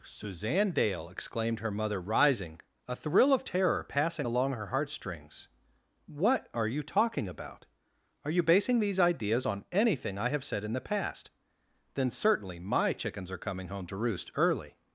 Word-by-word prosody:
"Suzanne 110 - -1
Dale!" 95 - 0
exclaimed 115 +4 -3
her 115 - -2
mother, 105 -1 -2
rising, 100 - +2 0.3
a 125 - -3
thrill 180 - +4
of 265 -1 +3
terror 185 -5 +1
passing 150 -2 0
along 125 +3 +1
her 110 -5 -6
heartstrings. 95 - -5 0.6
"What 205 - +1
are 115 -2 0
you 140 +7 -2
talking 150 - +1
about? 90 - -10 0.6
Are 150 - -2
you 175 +1 +3
basing 200 +9 +5
these 200 -3 0
ideas 130 - +2
on 100 -2 -2
anything 175 - +1
I 120 - +1
have 145 0 -2
said 105 +1 -1
in 110 - -3
the 130 - -2
past? 205 -2 -3 0.6
Then 130 -2 +1
certainly 105 - +1
my 95 +4 +1
chickens 95 -2 -5
are 95 - -5
coming 95 -1 -6
home 100 -1 -6
to 95 +2 -7
roost 110 -3 -2
early. - - +1
120 Hz, 170 wpm, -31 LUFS, 100-170 Hz, 0.6 s, basing